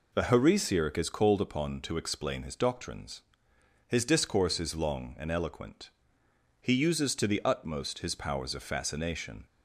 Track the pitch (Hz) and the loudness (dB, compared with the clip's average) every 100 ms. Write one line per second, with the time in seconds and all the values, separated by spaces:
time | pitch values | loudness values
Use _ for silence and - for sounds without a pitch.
0 | _ - 92 120 143 202 - 92 78 87 | _ -2 4 6 6 4 2 2 2 -2
1 | 80 - 107 101 95 78 71 69 - 82 | -4 4 4 4 2 -2 -4 -6 -6 -6
2 | - - 73 67 65 - 123 123 - 53 | -6 -6 -4 -6 -8 -2 -2 -2 -12 -12
3 | 50 - _ _ _ _ _ _ _ 120 | -14 -18 _ _ _ _ _ _ _ 0
4 | 117 156 - 104 87 - 82 80 78 67 | 4 2 4 2 2 0 -4 -2 -2 -2
5 | 62 - 78 85 82 - 53 - - _ | -8 -8 -4 -2 -2 -8 -16 -16 -20 _
6 | _ _ _ _ _ _ - 127 160 156 | _ _ _ _ _ _ 0 4 4 2
7 | 139 - 104 104 127 127 82 76 67 - | 0 0 0 2 0 -2 -4 -6 -6 -6
8 | 87 - 78 69 64 69 - 71 - 73 | -6 -4 -4 -4 -4 -8 -6 -6 -4 -4
9 | 82 80 - 55 - _ | -4 -4 -8 -14 -18 _